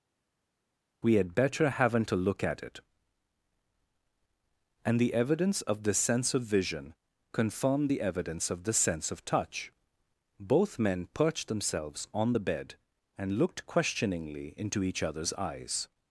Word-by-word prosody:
"We 115 -1 +6
had 90 -3 +2
better 140 +4 +3
haven't 120 -4 +2
a - - +4
look 95 +2 0
at - - -2
it." - - -12 2.1
And 120 +1 +3
the 120 - +3
evidence 160 - +2
of 105 0 -3
the 105 -1 +2
sense 120 +5 +3
of 135 -3 +1
vision 90 -8 -1 0.4
confirmed 135 +6 +1
the 140 -1 0
evidence 85 -3 -2
of 90 0 -6
the 110 - 0
sense 85 -7 +3
of - - -10
touch. - - -2 0.7
Both 195 - +2
men 95 -6 0
perched 160 +1 0
themselves 90 -9 -3
on 110 +4 +1
the 115 - +2
bed, 100 - -4 0.4
and 100 +1 -3
looked 180 - 0
questioningly 80 - -1
into 105 0 -2
each 95 -1 -2
other's - - -2
eyes. 65 - -4
105 Hz, 140 wpm, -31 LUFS, 90-125 Hz, 2.1 s, We